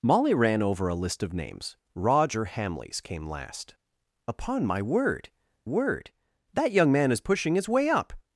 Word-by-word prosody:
Molly 285 +2 +5
ran 110 -2 +3
over 100 -2 0
a 85 - -2
list 90 +1 -4
of 85 - -4
names. 85 -4 -8 0.2
Roger 135 -8 +2
Hamley's 95 -5 -6
came 80 -2 -10
last. 75 -4 -10 0.5
"Upon - - -3
my 100 +2 -1
word 210 - 0 0.3
word! - - -2 0.4
That 285 -2 +1
young 170 -8 +6
man 140 -2 +4
is 115 - 0
pushing 185 -4 +1
his 200 +3 0
way 265 +5 +3
up!" 325 - +1
115 Hz, 165 wpm, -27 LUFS, -, 0.5 s, young